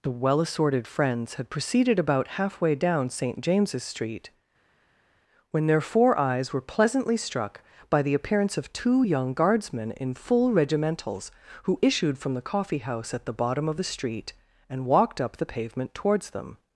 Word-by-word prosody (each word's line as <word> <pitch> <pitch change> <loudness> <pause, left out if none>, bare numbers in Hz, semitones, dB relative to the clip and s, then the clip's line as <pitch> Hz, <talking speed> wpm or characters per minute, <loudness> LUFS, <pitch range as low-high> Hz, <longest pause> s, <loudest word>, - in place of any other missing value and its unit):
The 135 - -2
well 135 +4 +2
assorted 150 -7 +1
friends 120 -6 -1
had 130 -4 -9
proceeded 240 - +2
about 145 0 0
halfway 195 -5 +1
down 145 -4 0
Saint 125 -1 -4
James's 175 -7 +1
street, 110 -3 -7 1.2
when 155 -1 0
their 155 0 +5
four 235 +9 +4
eyes 130 -2 0
were 135 - -1
pleasantly 230 - +2
struck 110 - -5 0.3
by 150 -2 +4
the 140 0 0
appearance 200 +6 +1
of 150 -3 -6
two 250 +2 +2
young 140 - +1
guardsmen 160 - +1
in 130 0 -5
full 245 - +2
regimentals, 155 -2 0 0.3
who - - 0
issued 165 - +3
from 135 -1 -4
the 125 - -5
coffee 195 - -3
house 120 -2 -6
at 125 - -6
the - - -5
bottom 125 +6 -1
of 155 0 -2
the 185 - -3
street, 115 - -5 0.4
and 130 -1 -6
walked 205 - +4
up 120 - -4
the 165 - -3
pavement 115 +2 -7
towards 205 -1 0
them. - - -11
145 Hz, 170 wpm, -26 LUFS, 130-195 Hz, 1.2 s, their